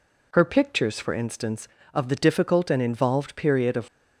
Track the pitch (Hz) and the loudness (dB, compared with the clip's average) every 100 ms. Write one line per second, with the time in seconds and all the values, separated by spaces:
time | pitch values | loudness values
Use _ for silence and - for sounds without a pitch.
0 | _ _ _ - 170 269 277 - 117 - | _ _ _ 2 4 2 0 -2 -4 -4
1 | - 90 117 - 113 110 - _ - - | -6 -4 -4 -6 -6 -6 -10 _ -6 -6
2 | 127 139 160 170 175 175 175 135 120 117 | -4 2 2 2 2 0 2 0 0 0
3 | 127 135 143 - 156 135 123 120 107 _ | 0 0 -4 -4 0 2 0 -2 -8 _
4 | _ _ | _ _